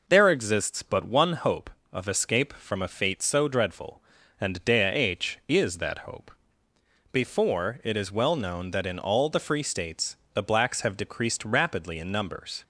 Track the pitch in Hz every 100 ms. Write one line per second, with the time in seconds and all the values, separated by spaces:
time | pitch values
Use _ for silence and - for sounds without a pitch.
0 | _ 185 202 147 107 107 - - - 95
1 | 92 123 170 160 123 82 - - _ 92
2 | 95 92 - 117 139 - - 95 92 -
3 | 95 92 - 143 147 131 101 - - -
4 | _ _ _ _ 98 92 - 117 98 147
5 | 110 87 - - - 175 131 85 80 -
6 | - - - - _ _ _ _ _ _
7 | _ 131 123 - 214 92 92 123 117 107
8 | 95 101 131 165 95 87 90 95 92 90
9 | - 110 151 160 - 151 143 - 85 80
10 | - - _ - 104 110 123 - 113 95
11 | 101 - 117 - 107 123 170 95 82 80
12 | 87 101 95 - - -